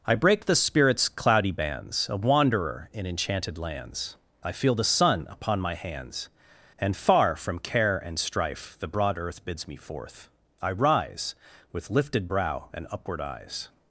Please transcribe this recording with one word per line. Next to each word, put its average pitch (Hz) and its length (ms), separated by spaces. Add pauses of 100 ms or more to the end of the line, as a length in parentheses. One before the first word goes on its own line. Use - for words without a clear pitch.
I 113 80
break 190 300
the 175 100
spirit's - 520
cloudy 107 440
bands, 73 580
A 113 80
wanderer 104 760
in 101 140
enchanted 90 540
lands, 73 580 (240)
I 90 100
feel 127 220
the 110 100
sun 110 460
upon 104 300
my 87 160
hands; 71 540 (500)
And 101 180
far 127 380
from 87 240
care 107 400
and 82 200
strife - 600
The 90 80
broad 101 320
earth 85 260
bids 87 220
me 73 80
forth. - 540 (300)
I 92 120
rise 98 640 (360)
With - 200
lifted 120 360
brow 87 460
and 82 160
upward 87 320
eyes. 65 480 (220)